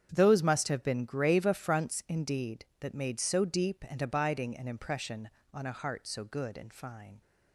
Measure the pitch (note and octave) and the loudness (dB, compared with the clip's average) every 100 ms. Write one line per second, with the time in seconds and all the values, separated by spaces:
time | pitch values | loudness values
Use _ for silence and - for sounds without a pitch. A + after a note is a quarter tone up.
0 | _ E3+ G3 G#3+ D#3 D3+ - C#3 C#3 B2 | _ 6 8 8 6 2 2 0 0 -2
1 | A#2+ C3+ D3 F3+ G3 G3 - D#3+ D#3+ - | -2 2 4 6 4 0 0 0 0 -6
2 | - E3 D3 C#3 A#2+ A2+ - _ C#3 C#3 | -4 -4 -2 -2 -4 -8 -16 _ -10 -4
3 | C3+ A#2 - F3+ G3 F3+ F#3 G3 - C3 | -4 -2 0 2 2 2 0 -2 -10 -6
4 | B2+ D3 D3+ D3 A#2+ A#2+ B2 A#2 - C#3 | -2 0 0 0 -4 -6 -8 -8 -6 -6
5 | - A2 A2 _ _ C#3+ C3+ A#2 D3 A#2+ | -6 -8 -10 _ _ -8 -8 -6 -8 -8
6 | - - G#2 D3 B2 G2 A2+ - C3 A2+ | -8 -10 -6 -6 -6 -8 -14 -14 -14 -14
7 | G2+ G#2 _ _ _ | -18 -20 _ _ _